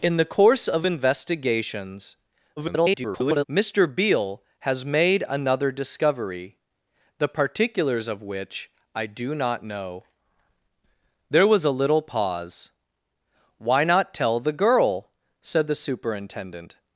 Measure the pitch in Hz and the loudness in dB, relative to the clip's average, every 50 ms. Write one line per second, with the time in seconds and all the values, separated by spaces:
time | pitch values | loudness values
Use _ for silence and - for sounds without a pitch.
0 | - 175 170 165 160 - - - 196 220 269 247 - - - 160 165 185 175 143 | 2 2 2 2 0 2 4 6 6 6 6 4 2 0 0 0 0 0 -2 2
1 | 123 131 139 - - - 175 156 127 127 113 113 110 - - 104 95 95 95 98 | 2 2 2 2 -2 -4 -4 -2 0 0 0 0 -2 -4 -8 -8 -8 -10 -12 -12
2 | - - - _ _ _ _ _ _ _ _ 151 151 160 - 156 170 185 196 - | -14 -14 -16 _ _ _ _ _ _ _ _ -10 -8 -4 0 2 2 2 2 0
3 | - 110 95 - 123 139 156 143 143 - 139 185 220 - - 208 180 147 123 147 | -4 -6 -4 -2 0 0 0 0 -2 0 0 0 0 0 2 2 2 2 2 -2
4 | 208 214 170 120 104 95 98 - _ _ _ _ - 139 131 131 127 143 143 151 | 2 2 2 2 0 -4 -6 -12 _ _ _ _ -4 -4 -2 -2 -2 0 2 2
5 | 170 180 196 196 - - 135 143 139 131 131 131 143 139 131 131 135 - - - | 4 4 2 0 0 -4 -4 -2 0 0 0 2 0 -2 -2 -4 -6 -6 -2 0
6 | 156 151 143 127 110 95 92 90 90 98 _ _ _ _ _ _ _ _ _ _ | 0 0 0 0 -6 -6 -6 -8 -10 -14 _ _ _ _ _ _ _ _ _ _
7 | _ _ _ _ 147 143 - - 143 139 _ - 220 233 - 202 160 139 123 117 | _ _ _ _ -4 -2 0 0 -2 0 _ -2 -2 0 0 0 0 0 0 -2
8 | 110 113 107 101 110 101 98 95 101 _ - - - _ _ _ _ _ _ 113 | -2 -4 -8 -8 -8 -8 -8 -8 -8 _ -12 -14 -14 _ _ _ _ _ _ -8
9 | 113 107 104 117 120 131 151 151 131 120 120 - - 110 104 101 95 92 90 92 | -8 -6 -8 -8 -6 -6 -4 -2 -2 -2 -2 -4 -6 -10 -8 -8 -8 -8 -10 -12
10 | _ _ _ _ _ _ _ _ _ _ _ _ _ _ _ _ _ _ _ _ | _ _ _ _ _ _ _ _ _ _ _ _ _ _ _ _ _ _ _ _
11 | _ _ _ _ _ _ 135 160 190 214 220 190 147 147 135 127 135 139 151 156 | _ _ _ _ _ _ 2 4 6 6 4 4 4 0 2 2 2 2 2 2
12 | 151 - - 113 104 95 87 87 87 87 - - - - _ _ _ _ _ _ | 0 -2 -2 -2 0 0 -2 -6 -8 -10 -12 -14 -14 -16 _ _ _ _ _ _
13 | _ _ _ _ _ _ _ _ _ _ _ _ 110 113 127 139 156 170 175 190 | _ _ _ _ _ _ _ _ _ _ _ _ 0 2 2 2 4 4 2 2
14 | 208 - - - 139 117 113 120 123 151 151 143 190 226 262 233 151 110 95 92 | 2 -2 -4 0 0 2 0 2 0 -2 0 2 2 4 4 4 2 2 0 -4
15 | - _ _ _ _ _ _ _ _ - - 160 156 151 147 - - - 131 - | -8 _ _ _ _ _ _ _ _ -2 0 0 0 0 0 -2 0 -2 -4 -4
16 | - 117 110 101 101 98 - 113 95 92 87 85 85 87 - _ _ _ _ | -4 -4 -4 -4 -8 -10 -10 -10 -10 -10 -12 -14 -16 -16 -20 _ _ _ _